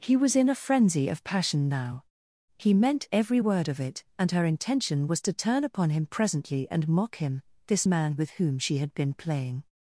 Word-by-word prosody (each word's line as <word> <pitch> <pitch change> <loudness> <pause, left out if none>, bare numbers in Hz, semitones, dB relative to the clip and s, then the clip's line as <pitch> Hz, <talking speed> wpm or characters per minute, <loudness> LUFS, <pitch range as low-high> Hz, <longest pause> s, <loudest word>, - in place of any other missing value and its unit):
He 255 +1 +4
was 275 -1 +3
in 260 0 +6
a 275 - +2
frenzy 205 - +3
of 160 - -6
passion 165 -7 0
now; 130 -1 -5 0.5
he 210 -2 +3
meant 265 +8 +3
every 225 +4 +2
word 200 -8 +1
of 145 -2 -4
it; 130 0 -7
and 185 -2 +1
her 175 -1 +2
intention 160 - 0
was 170 -2 0
to 195 - 0
turn 245 - 0
upon 185 - -1
him 155 +1 0
presently 150 -8 -2
and 160 -2 -1
mock 190 +8 0
him, 135 -4 -4 0.2
this 205 -4 +2
man 160 -6 +1
with 155 0 -2
whom 150 -8 0
she 145 +3 0
had 145 +1 -4
been 140 -2 -2
playing. 135 -5 -5
165 Hz, 210 wpm, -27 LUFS, 145-210 Hz, 0.5 s, in